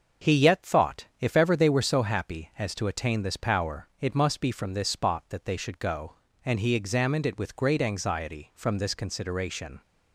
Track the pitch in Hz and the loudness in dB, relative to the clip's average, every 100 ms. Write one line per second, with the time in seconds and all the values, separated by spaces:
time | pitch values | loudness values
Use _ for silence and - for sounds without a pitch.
0 | _ _ - 147 147 190 - 151 78 - | _ _ 2 6 6 6 2 4 4 -2
1 | - _ 127 160 170 165 160 139 - 139 | -18 _ 2 4 4 4 4 4 2 0
2 | 110 104 - 80 80 - 101 - 104 - | 2 -2 -2 -10 -10 -6 -6 -2 -4 -2
3 | 123 113 98 - 117 98 82 76 - _ | -2 0 -2 -4 0 0 0 -6 -14 _
4 | 135 139 147 - 135 - 98 95 - - | -2 2 0 0 -4 -4 -4 -2 -4 0
5 | 101 82 _ 95 - 92 - 92 98 78 | 0 -2 _ -10 -6 -6 -6 -4 -4 -4
6 | 80 _ _ _ 127 113 117 120 98 123 | -8 _ _ _ -4 0 2 0 0 0
7 | 127 151 139 - 98 - 131 151 120 101 | 0 0 -2 -4 -8 -2 0 2 0 -2
8 | 101 82 80 78 - _ 123 101 98 - | -4 -4 -6 -10 -14 _ -2 -2 -2 -4
9 | 98 - 92 90 92 - 82 67 _ _ | -6 -6 -4 -2 -4 -6 -10 -14 _ _
10 | _ | _